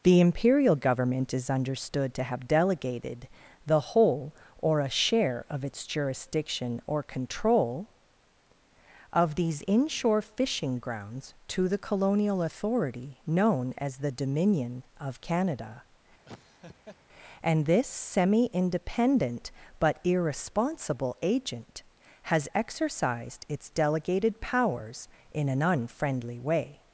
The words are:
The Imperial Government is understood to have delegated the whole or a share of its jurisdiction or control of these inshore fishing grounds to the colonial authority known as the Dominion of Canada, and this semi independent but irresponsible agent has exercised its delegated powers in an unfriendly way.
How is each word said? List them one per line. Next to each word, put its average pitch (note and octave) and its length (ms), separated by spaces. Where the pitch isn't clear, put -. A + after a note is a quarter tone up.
The F3+ 160
Imperial A3+ 560
Government B2+ 560
is C3 160
understood C3 680
to B2+ 80
have B2 240
delegated C3 800
the D3+ 240
whole D3+ 420
or D#3 220
a C3+ 100
share C#3+ 580
of C3+ 160
its - 220
jurisdiction C3+ 1000
or D3 160
control D3 880
of E3 220
these E3 320
inshore G#3+ 560
fishing C#3 560
grounds A2+ 560
to F#3 180
the F#3+ 100
colonial G3+ 640
authority D#3 840
known D#3+ 500
as C#3 200
the C#3 140
Dominion C3+ 720
of C#3 220
Canada, C3 600
and D#3+ 220
this F3+ 240
semi G#3+ 640
independent F3+ 1000
but D#3 240
irresponsible F3 1160
agent F3+ 640
has D#3 320
exercised B2+ 920
its - 200
delegated F3+ 680
powers B2+ 680
in C#3+ 160
an C3+ 120
unfriendly B2+ 800
way. C#3 400